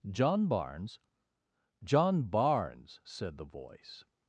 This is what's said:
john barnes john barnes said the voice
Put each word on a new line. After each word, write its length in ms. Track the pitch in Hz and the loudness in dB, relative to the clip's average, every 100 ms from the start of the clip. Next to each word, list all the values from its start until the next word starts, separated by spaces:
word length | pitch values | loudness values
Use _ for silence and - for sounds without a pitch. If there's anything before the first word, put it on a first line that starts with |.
| 101 | -6
john 380 | 101 135 202 202 | 2 2 4 2
barnes 520 | 104 67 73 104 - _ _ _ _ _ _ _ _ | 0 -2 -8 -10 -12 _ _ _ _ _ _ _ _
john 400 | 95 143 185 180 | 2 4 4 2
barnes 760 | 110 104 139 135 78 60 58 - | 2 2 4 2 0 -8 -20 -20
said 360 | - - 95 71 | -18 -8 -8 -8
the 60 | |
voice 600 | 73 71 64 - - - _ _ | -12 -12 -14 -18 -20 -20 _ _